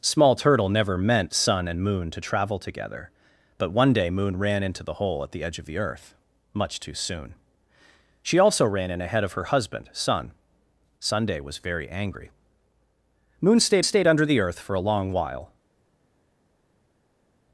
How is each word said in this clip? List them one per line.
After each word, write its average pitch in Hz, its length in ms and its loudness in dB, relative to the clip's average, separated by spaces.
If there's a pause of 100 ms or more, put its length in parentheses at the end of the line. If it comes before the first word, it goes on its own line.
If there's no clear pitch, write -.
Small 139 320 6
Turtle 117 340 4
never 101 280 2
meant 101 340 2
Sun 92 360 0
and 85 160 -4
Moon 95 260 -2
to 82 120 -10
travel 101 360 -2
together. 53 540 -12 (480)
But 87 120 -2
one 127 220 4
day 95 160 2
Moon 95 280 -2
ran 101 260 0
into 95 200 -6
the 78 120 -8
hole 87 260 -2
at 69 100 -8
the 80 120 -8
edge 82 160 -8
of 67 80 -16
the 78 100 -8
earth 92 380 -8 (380)
much 104 280 -6
too 76 120 -14
soon. 76 400 -10 (880)
She - 160 0
also 190 280 6
ran 95 260 -2
in 87 80 -4
ahead 95 240 0
of 98 100 -4
her 110 120 -4
husband, - 480 -2
Sun. 76 400 -4 (680)
Sunday 107 400 -2
was 71 200 -12
very 85 280 -6
angry. 98 420 -8 (1120)
Moon 220 220 6
stayed 185 240 2
stayed 190 240 4
under 156 180 6
the 147 160 4
earth 90 180 -2
for - 140 -8
a 95 80 0
long 95 320 0
while. 69 400 -4 (2000)